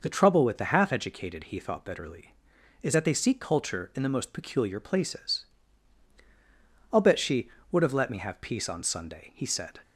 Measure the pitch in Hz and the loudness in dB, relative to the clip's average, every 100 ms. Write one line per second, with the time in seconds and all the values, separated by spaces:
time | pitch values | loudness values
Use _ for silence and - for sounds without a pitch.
0 | 156 - 196 175 123 104 98 165 196 120 | -6 4 6 6 4 0 2 2 2 0
1 | 98 - 92 82 - 92 - 78 - 90 | -6 -10 -10 -10 -10 -10 -8 -10 -8 -12
2 | 80 85 - _ _ _ _ _ 160 156 | -12 -16 -20 _ _ _ _ _ 0 2
3 | 160 143 247 262 - 151 - 92 90 - | 2 0 0 0 0 -2 0 -8 -6 -6
4 | 135 135 - - - - 107 98 - 190 | -2 -2 -4 -12 -4 -2 -2 -4 -2 -2
5 | 175 - - - - _ _ _ _ _ | -2 -8 -4 -4 -6 _ _ _ _ _
6 | _ _ _ _ _ _ _ _ _ 220 | _ _ _ _ _ _ _ _ _ 6
7 | 208 165 - 131 - - _ 175 160 135 | 6 4 2 -2 -2 -16 _ 2 2 2
8 | 127 101 101 - - 113 - 85 85 87 | -2 -2 -8 -10 -8 -6 -6 -6 -6 -6
9 | 82 80 - - 135 - 85 - _ | -10 -14 -18 -10 -6 -6 -8 -16 _